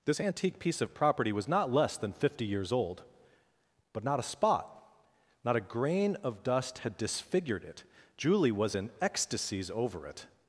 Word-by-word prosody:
This 150 Hz, 0 st, +2 dB
antique 190 Hz, -2 st, -1 dB
piece 170 Hz, -1 st, -1 dB
of -, -, -1 dB
property 140 Hz, -7 st, +3 dB
was 105 Hz, +3 st, -2 dB
not 190 Hz, -2 st, +3 dB
less 150 Hz, +4 st, +4 dB
than 110 Hz, -3 st, -4 dB
fifty 145 Hz, -2 st, 0 dB
years 100 Hz, -3 st, -3 dB
old; 120 Hz, -8 st, -1 dB, 0.9 s
but -, -, -6 dB
not -, -, +1 dB
a -, -, -4 dB
spot, -, -, +1 dB, 0.6 s
not 120 Hz, 0 st, +2 dB
a 115 Hz, -, +2 dB
grain 175 Hz, -, +1 dB
of 115 Hz, -7 st, -5 dB
dust 130 Hz, +1 st, 0 dB
had 115 Hz, -, -6 dB
disfigured 115 Hz, -, -1 dB
it; -, -, -15 dB, 0.3 s
Julie 170 Hz, -, +4 dB
was 105 Hz, -1 st, 0 dB
in 100 Hz, +3 st, -3 dB
ecstasies 95 Hz, -2 st, 0 dB
over 120 Hz, 0 st, -3 dB
it. -, -, -12 dB
125 Hz, 170 wpm, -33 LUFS, 110-150 Hz, 0.9 s, less